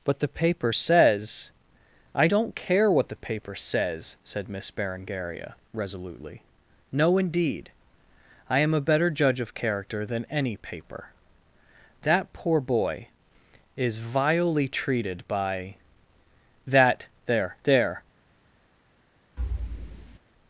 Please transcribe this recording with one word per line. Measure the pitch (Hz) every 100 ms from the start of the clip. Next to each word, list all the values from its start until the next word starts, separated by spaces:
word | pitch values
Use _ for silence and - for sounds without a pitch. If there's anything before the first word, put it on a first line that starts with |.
"But | - 139
the | 143
paper | - 165 175 113
says" | - - 170 131 104 107 - - _ _ _ _ _ _
"I | 127
don't | 160 202 226
care | - - 185 214
what | 156 123
the | 110
paper | - 110 -
says," | 98 - 117 95 82 - -
said | - 104 95
Miss | 98 -
Berengaria, | - 98 92 95 95 87 82 50 - _
resolutely. | 110 101 98 90 62 76 110 _ _ _ _ _
"No, | 135 165 185
indeed. | 185 165 165 90 - _ _ _ _ _ - - -
I | 131
am | 156
a | 156
better | 143 156 170
judge | 147 139 127
of | 117
character | - 117 101 98 107 104
than | 117 120
any | 151 131 104
paper. | - 85 - - - _ _ _ _ _ _ - - _
That | 151 180 -
poor | - 175 160
boy | 127 117 92 76 120 _ _ _ _ - _ -
is | 123 110
vilely | 113 131 139 170 175 151 135
treated | - - 123 101 87 -
by | 101 95 95 92 - _ _ _ _ _ _ _ _ -
that | 135 127 - - _ -
there! | 117 92 -
there! | - 135 101 90 _ _ _ _ _ _ _ _ _ _ _ _ _ - - - - - - - - - _ _